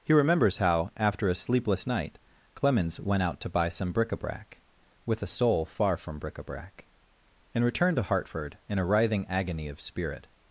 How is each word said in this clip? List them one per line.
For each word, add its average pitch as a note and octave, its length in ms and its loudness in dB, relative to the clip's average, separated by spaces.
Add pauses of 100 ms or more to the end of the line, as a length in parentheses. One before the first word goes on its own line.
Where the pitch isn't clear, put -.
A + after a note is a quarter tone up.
He D3+ 100 2
remembers D3 440 4
how, F2 400 2
after G#2+ 300 2
a F2+ 80 2
sleepless A#2+ 500 0
night, A2 320 -4 (380)
Clemens G#2+ 440 0
went G2 240 0
out F2 180 -2
to F#2 80 -6
buy E2+ 200 2
some F2+ 220 -2
bric A2+ 200 0
a - 60 -2
brac, - 440 -10 (440)
with A2+ 160 0
a F#2+ 60 -4
soul G#2 380 2
far G2 300 0
from D#2 240 -10
bric D2+ 180 -8
a D#2 60 -12
brac, - 440 -12 (680)
and A#2+ 100 2
returned D#3 340 2
to A2+ 80 0
Hartford E2 540 -4 (100)
in G2+ 100 -2
a F2+ 80 2
writhing G#2 420 2
agony E2+ 420 -2
of C#2+ 120 -10
spirit. C#2+ 480 -6 (220)